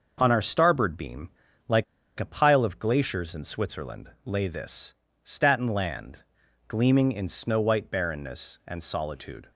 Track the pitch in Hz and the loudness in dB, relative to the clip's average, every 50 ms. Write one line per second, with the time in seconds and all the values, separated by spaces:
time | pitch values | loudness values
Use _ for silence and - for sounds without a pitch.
0 | _ _ _ - 127 123 120 113 101 - - - 165 175 165 135 113 90 78 87 | _ _ _ 2 4 4 4 4 2 0 2 4 4 4 4 4 0 0 -2 -6
1 | 73 64 60 69 78 - _ _ _ _ _ _ _ - 117 113 110 _ _ _ | -10 -10 -10 -12 -12 -14 _ _ _ _ _ _ _ 2 2 2 2 _ _ _
2 | _ _ _ - 101 - - - 147 147 147 135 120 101 87 _ - 107 123 143 | _ _ _ -8 -8 -8 0 4 6 6 8 6 4 2 -2 _ -2 0 2 2
3 | 135 - - 92 87 80 87 78 73 - - - 107 - - 82 71 62 55 52 | 0 0 -2 -4 -4 -4 -8 -8 -8 -8 -4 -4 -4 -4 -4 -10 -8 -10 -10 -12
4 | 52 - - _ _ - 98 101 98 92 78 78 - - - - - - _ _ | -14 -18 -20 _ _ -4 -2 -2 -2 -2 -4 -8 -6 -4 -4 -4 -4 -4 _ _
5 | _ _ _ _ _ - - - 151 143 135 120 123 120 104 101 95 85 69 55 | _ _ _ _ _ -8 -2 2 4 4 4 2 0 -2 0 0 -2 -2 -4 -8
6 | 52 62 67 - _ _ _ _ _ _ _ _ _ _ - 110 120 127 131 135 | -12 -16 -18 -20 _ _ _ _ _ _ _ _ _ _ 0 2 4 4 6 6
7 | 135 135 113 101 95 87 - - - 117 110 110 107 110 110 110 98 - - 95 | 4 2 0 -2 -4 -4 -4 -4 -2 0 0 2 2 2 2 2 0 -2 -2 -2
8 | 90 85 78 73 71 65 64 - - - - _ _ - 87 85 - - - 85 | -2 -2 -4 -6 -8 -10 -8 -8 -10 -10 -12 _ _ -12 -10 -8 -6 -4 -4 -4
9 | 78 76 73 65 - - 65 55 - _ _ | -4 -4 -6 -10 -10 -14 -14 -16 -16 _ _